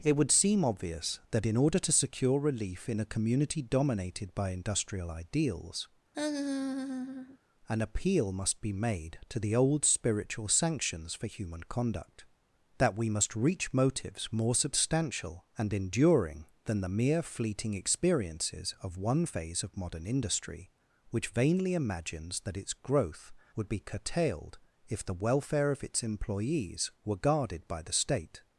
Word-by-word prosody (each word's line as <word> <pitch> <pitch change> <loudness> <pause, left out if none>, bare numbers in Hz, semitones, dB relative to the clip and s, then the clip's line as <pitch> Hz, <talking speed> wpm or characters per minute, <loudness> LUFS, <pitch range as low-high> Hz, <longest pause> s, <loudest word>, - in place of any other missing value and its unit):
It 150 -2 +5
would 150 -2 +4
seem 200 -2 +7
obvious 85 -6 -2
that - - 0
in 110 -1 +1
order 150 +9 +5
to 170 -3 0
secure 135 -2 +5
relief 110 -12 -3
in 110 -3 -2
a 110 - -1
community 125 +9 0
dominated 105 -9 -1
by 100 -2 -2
industrial 90 -1 -3
ideals, 85 - -3 1.8
an 110 0 -1
appeal 150 - +1
must 95 -2 0
be 110 -3 -4
made 95 -5 -4
to 115 - -5
the 110 +2 0
old 140 +3 +5
spiritual 110 -1 +3
sanctions 90 - +2
for 115 - -7
human 85 -6 -10
conduct, 120 0 -5 0.5
that 95 - +4
we 115 -1 0
must 105 0 +2
reach 145 +12 +1
motives 130 0 0
more 115 +2 +1
substantial 140 - +2
and 110 -1 -2
enduring 95 - +3 0.2
than 110 -4 -1
the 95 +1 -4
mere 145 +9 +3
fleeting 110 -4 -4
experiences 95 - +1
of 95 -2 -9
one 125 - +1
phase 85 - -3
of 105 0 -11
modern 85 -2 -8
industry 90 - -2 0.4
which 115 - -2
vainly 175 +10 +2
imagines 90 - -3
that 100 0 -8
its 100 - -4
growth 130 - -1 0.2
would 110 -3 -4
be 110 -3 -4
curtailed 140 - -3 0.3
if - - -6
the 95 - -4
welfare 140 - +1
of 135 - -5
its - - -1
employees 105 - -3
were 105 -1 -1
guarded 125 - 0
by - - -7
the - - -7
state. - - 0
110 Hz, 145 wpm, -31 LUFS, 95-140 Hz, 1.8 s, seem